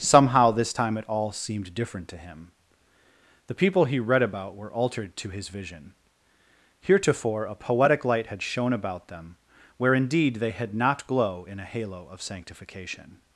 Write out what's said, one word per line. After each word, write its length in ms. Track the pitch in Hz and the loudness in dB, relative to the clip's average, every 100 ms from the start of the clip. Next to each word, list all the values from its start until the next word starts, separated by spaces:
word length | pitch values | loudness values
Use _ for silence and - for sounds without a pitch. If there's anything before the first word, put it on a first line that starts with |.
Somehow 460 | - 143 135 131 120 | 8 8 8 6 6
this 240 | 110 117 | 4 -2
time 240 | - 117 107 | 0 -2 -2
it 80 | 107 | -4
all 240 | 107 107 | -4 -4
seemed 440 | - - 107 90 | -6 -8 -6 -6
different 320 | 87 117 98 80 | -6 -6 -8 -12
to 100 | 87 | -16
him. 300 | 87 80 87 _ _ _ _ _ _ _ _ _ | -16 -18 -20 _ _ _ _ _ _ _ _ _
The 80 | - | -12
people 320 | - 190 190 | 0 4 4
he 140 | 143 131 | 4 2
read 240 | 110 127 | 2 4
about 320 | 117 98 95 | 4 0 -10
were 180 | 101 104 | -12 -8
altered 420 | 117 123 120 98 - | -2 -2 -2 -10 -10
to 120 | 101 | -10
his 200 | 98 95 | -10 -10
vision. 420 | 101 90 85 71 _ _ _ _ _ _ _ _ _ | -10 -12 -14 -20 _ _ _ _ _ _ _ _ _
Heretofore 640 | - 196 175 - 117 107 | 2 4 4 0 -2 -4
a 80 | 104 | -6
poetic 500 | 104 - 120 139 147 | -8 -2 4 4 4
light 220 | 127 117 | 2 0
had 160 | 110 101 | -2 -8
shone 320 | - - 123 | -6 -2 -2
about 360 | 120 98 90 - | -2 -4 -8 -12
them, 260 | 85 82 87 _ _ - _ | -16 -16 -20 _ _ -20 _
where 160 | 127 | 2
indeed 440 | 131 127 160 147 113 | 4 2 2 0 0
they 120 | 113 | -4
had 240 | 104 117 | -4 -6
not 320 | 107 123 143 | 0 0 0
glow 400 | - 131 107 90 90 | -2 0 0 -2 -12
in 120 | 98 | -14
a 60 | |
halo 420 | 98 117 107 92 76 | -10 -8 -8 -12 -16
of 80 | 92 | -14
sanctification. 1000 | - 95 85 - 95 98 90 - 73 - _ | -12 -12 -14 -18 -16 -14 -12 -14 -16 -20 _